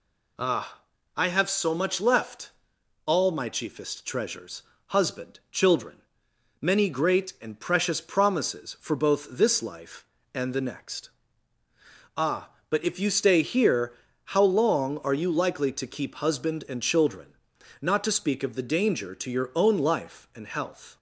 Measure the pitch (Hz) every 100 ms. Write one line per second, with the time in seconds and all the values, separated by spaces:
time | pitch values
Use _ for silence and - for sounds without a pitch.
0 | _ _ _ - 127 117 - - _ _
1 | _ - 175 185 190 - 165 165 185 -
2 | 214 247 - - - _ _ _ _ _
3 | - 175 185 160 120 - 113 - 95 -
4 | - 131 104 92 87 - _ _ _ 196
5 | 180 - - - _ - 190 160 98 -
6 | _ _ _ _ _ _ 160 202 196 127
7 | 170 185 190 - 113 107 - 175 - 156
8 | - - 202 175 - - - - - 143
9 | 151 143 - 127 220 - 110 85 82 -
10 | _ _ _ 135 127 127 131 - - -
11 | - _ _ _ _ _ _ _ - -
12 | _ - 156 117 - _ _ 156 170 -
13 | 202 - 202 175 151 254 220 123 120 -
14 | _ _ - 196 202 190 226 156 135 147
15 | 135 139 180 160 185 180 139 135 127 -
16 | 139 - 151 143 156 160 - 123 - 165
17 | 151 92 73 _ _ _ - - 151 202
18 | 214 196 156 135 131 117 123 160 214 139
19 | 95 95 127 123 127 160 214 202 143 151
20 | 85 - _ 120 107 151 - - - -